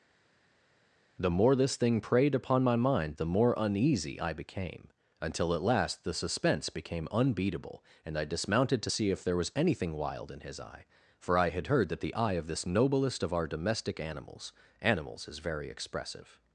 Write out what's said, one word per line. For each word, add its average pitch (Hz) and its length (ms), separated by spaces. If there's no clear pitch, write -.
The 90 100
more 104 220
this 131 220
thing 117 240
preyed 131 340
upon 131 300
my 120 140
mind 113 400
the 80 80
more 101 320
uneasy 104 640
I 85 100
became, 80 560
until 82 320
at 80 80
last 98 440
the 87 80
suspense - 560
became 80 420
unbeatable 98 720
and 78 120
I 76 60
dismounted 104 600
to - 80
see 101 220
if 92 140
there 90 140
was 85 180
anything 135 380
wild 69 360
in 69 100
his 71 200
eye, - 240
for 90 200
I 87 100
had 82 200
heard 120 200
that 85 120
the 78 140
eye 110 200
of 82 140
this 80 180
noblest 135 560
of 87 100
our 85 140
domestic 85 520
animals 71 540
animals 76 440
is 73 120
very 76 320
expressive. - 680